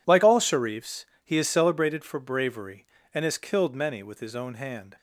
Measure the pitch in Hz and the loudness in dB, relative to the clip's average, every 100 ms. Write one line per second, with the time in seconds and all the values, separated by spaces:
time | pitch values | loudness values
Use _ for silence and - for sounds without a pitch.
0 | - 180 214 233 - 143 117 107 - - | 6 8 8 6 2 0 -2 -6 -12 -16
1 | - _ _ 156 151 170 170 160 156 156 | -16 _ _ -2 2 2 2 2 -2 -2
2 | - 147 127 131 131 113 98 98 _ _ | -8 -10 -6 -4 -2 -6 -14 -16 _ _
3 | _ - 160 - - 202 170 127 151 113 | _ -4 -4 -4 -2 0 0 -2 -6 -6
4 | 98 107 110 120 127 113 135 117 98 - | -12 -12 -10 -8 -10 -10 -10 -10 -14 -20